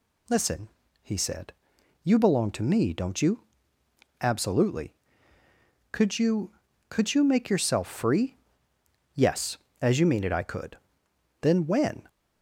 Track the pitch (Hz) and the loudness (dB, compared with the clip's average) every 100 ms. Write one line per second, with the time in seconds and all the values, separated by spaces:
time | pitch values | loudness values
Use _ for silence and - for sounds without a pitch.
0 | _ _ _ 233 - 82 107 _ _ _ | _ _ _ 0 0 -6 -10 _ _ _
1 | - 98 - 82 - _ _ _ _ _ | -8 -6 -4 -8 -12 _ _ _ _ _
2 | 170 226 220 135 107 - 113 214 120 82 | 2 4 4 4 0 -2 0 0 0 -2
3 | 90 92 151 226 _ _ _ _ _ _ | -6 0 -2 -2 _ _ _ _ _ _
4 | _ _ 123 107 - 98 202 101 76 _ | _ _ -2 -2 -2 0 0 -2 -10 _
5 | _ _ _ _ _ _ _ _ _ - | _ _ _ _ _ _ _ _ _ -2
6 | 214 - 226 220 185 _ _ _ _ - | 0 2 0 0 -6 _ _ _ _ -4
7 | 214 285 285 254 - 196 - 110 87 - | 0 2 4 2 0 -2 0 -2 -2 -2
8 | 113 160 262 _ _ _ _ _ _ _ | 0 2 0 _ _ _ _ _ _ _
9 | _ - 123 - - - _ _ 123 123 | _ 0 0 0 -8 -10 _ _ 0 2
10 | 170 117 95 87 90 - - - _ _ | 2 2 0 -2 -4 -8 -10 -18 _ _
11 | _ _ _ _ 147 180 151 226 302 - | _ _ _ _ 2 2 2 0 0 -4
12 | - _ _ _ | -18 _ _ _